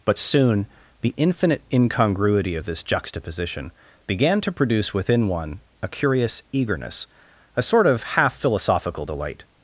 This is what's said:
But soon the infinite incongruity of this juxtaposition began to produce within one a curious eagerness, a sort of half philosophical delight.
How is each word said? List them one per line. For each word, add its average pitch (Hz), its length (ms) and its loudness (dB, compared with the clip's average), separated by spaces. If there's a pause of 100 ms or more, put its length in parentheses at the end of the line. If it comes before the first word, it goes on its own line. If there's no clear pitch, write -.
But 104 140 2
soon 117 500 2 (340)
the 113 160 -2
infinite 170 460 2 (100)
incongruity 104 800 2
of 80 100 -6
this 85 180 -6
juxtaposition 82 880 -6 (340)
began 147 360 0
to 196 100 -4
produce 117 420 0
within 113 340 2
one 80 320 -4 (220)
a 92 60 -6
curious 131 640 -2
eagerness, 101 560 -4 (480)
a 131 60 0
sort 214 260 4
of 123 160 2
half 147 300 2
philosophical 92 720 0
delight. 73 420 -8 (180)